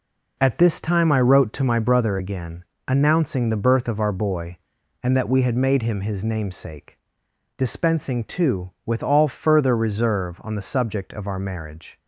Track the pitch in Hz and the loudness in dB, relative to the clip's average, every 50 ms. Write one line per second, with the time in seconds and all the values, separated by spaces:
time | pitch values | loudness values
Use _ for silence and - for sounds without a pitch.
0 | _ _ _ _ _ _ _ _ 135 131 - - 170 175 - - - 165 175 170 | _ _ _ _ _ _ _ _ 0 0 4 4 4 4 4 0 -4 0 0 2
1 | 170 160 147 131 127 120 135 139 135 107 - - 135 127 117 117 110 120 123 123 | 4 4 4 4 4 6 6 6 4 2 -2 -2 0 0 2 0 2 2 2 2
2 | 113 110 98 95 95 95 101 90 85 82 82 85 - _ _ _ _ - 131 135 | 2 0 -2 -2 -4 -4 -6 -6 -6 -8 -10 -12 -14 _ _ _ _ -2 0 2
3 | 143 147 160 165 156 - - 131 120 113 110 104 101 127 131 127 - - 107 104 | 4 4 4 2 0 0 -2 -2 0 0 0 2 2 2 2 2 0 -2 -2 -2
4 | 107 104 98 92 107 101 92 87 85 87 87 _ _ _ _ _ _ _ _ _ | -2 -2 0 -2 -2 -2 -2 -4 -6 -8 -12 _ _ _ _ _ _ _ _ _
5 | - 127 131 131 123 101 127 131 123 127 113 123 131 135 139 135 110 117 107 98 | -2 0 0 0 0 2 0 2 2 0 0 0 0 2 0 0 0 -2 -2 -2
6 | 95 110 104 95 98 113 110 110 107 98 92 - - 85 78 73 _ - _ _ | -2 -4 -4 -2 -2 -2 -2 -2 -4 -4 -6 -8 -10 -12 -12 -12 _ -20 _ _
7 | _ _ _ _ _ _ _ _ _ _ _ - 131 120 - - - 165 165 156 | _ _ _ _ _ _ _ _ _ _ _ -4 -4 -4 -2 0 0 0 0 0
8 | - - 127 120 110 - - - 175 143 104 92 90 90 _ _ _ 113 117 110 | -2 -2 -4 -4 -4 -6 -2 0 0 0 0 -2 -4 -10 _ _ _ -6 -4 -4
9 | - 113 143 147 156 147 - - - 156 156 156 131 131 123 113 113 110 101 104 | 0 2 2 2 2 2 -2 -2 0 4 4 4 4 2 2 2 0 -2 0 0
10 | 117 113 107 98 92 87 87 - - 107 107 104 98 - - 131 123 113 - 101 | 0 0 0 -2 -4 -6 -8 -10 -8 -6 -6 -6 -6 -2 -2 -2 -2 0 -4 -6
11 | 95 _ - 107 98 101 95 95 98 98 92 85 80 78 76 80 - - - _ | -6 _ -10 -8 -6 -6 -4 -4 -4 -4 -6 -6 -8 -10 -12 -14 -18 -20 -20 _
12 | _ | _